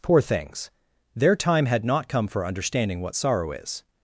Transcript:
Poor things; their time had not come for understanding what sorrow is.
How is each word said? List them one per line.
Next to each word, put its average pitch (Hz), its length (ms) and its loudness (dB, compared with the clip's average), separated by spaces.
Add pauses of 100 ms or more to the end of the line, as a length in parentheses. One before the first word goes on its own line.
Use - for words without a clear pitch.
Poor 165 200 6
things; - 500 -6 (440)
their 156 200 4
time 160 320 2
had 117 180 0
not 139 220 -2
come 113 200 0
for 98 180 -4
understanding 95 560 -2
what 90 140 -6
sorrow 90 380 -2
is. - 320 -12 (200)